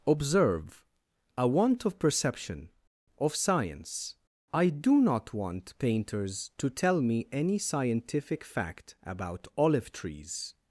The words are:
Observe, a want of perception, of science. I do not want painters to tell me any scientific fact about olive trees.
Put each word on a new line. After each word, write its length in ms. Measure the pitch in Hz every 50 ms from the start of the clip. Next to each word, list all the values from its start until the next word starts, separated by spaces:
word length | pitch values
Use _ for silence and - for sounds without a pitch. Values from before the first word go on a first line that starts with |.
| _
Observe, 760 | - 156 151 147 139 160 196 175 113 90 80 78 - - - _ _ _ _ _ _ _ _ _ _ _
a 100 | - 127
want 380 | 123 131 170 214 254 254 247 -
of 140 | 202 - _
perception, 680 | - 151 - - - 139 113 - - - 87 76 80 - _ _ _ _ _ _ _ _ _ _
of 160 | 135 156 151
science. 800 | - - - 185 160 110 85 73 76 - - - - - - - _ _ _ _ _ _ _
I 180 | - 156 180 180
do 300 | 151 143 - 254 285 294
not 320 | 262 202 127 110 - - -
want 440 | 104 98 90 87 92 - - -
painters 760 | _ 135 120 110 110 104 - - 104 101 95 98 - - - _
to 140 | - - 131
tell 300 | 127 - - 185 185 170
me 260 | 127 117 113 113 117 _
any 280 | - 139 156 180 202 202
scientific 840 | - - - 143 131 123 113 117 117 - - 147 - - 160 - -
fact 520 | - - - 95 82 - - - - - _ _
about 440 | 80 95 90 95 90 87 92 - - _
olive 360 | - 147 160 151 123 107 -
trees. 640 | - - - 90 76 73 73 80 - - - - - _ _ _